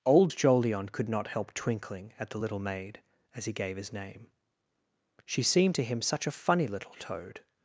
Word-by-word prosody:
Old 165 +7 +8
Jolyon 120 -9 +3
could 105 - -4
not 105 -1 -2
help 105 -3 -5
twinkling 105 -2 -5
at 110 - -7
the 110 - -6
little 105 -2 -4
maid 95 0 -7 0.3
as - - -7
he 110 - -3
gave 95 -2 -4
his 100 +1 -9
name. 100 -3 -11 1.0
She 130 - -1
seemed 180 +6 +6
to 140 - +1
him 120 -1 -3
such 145 +8 +1
a 150 - -1
funny 170 +1 +2
little 100 -2 -9
toad! - - -9
110 Hz, 190 wpm, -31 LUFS, 100-130 Hz, 1.0 s, Old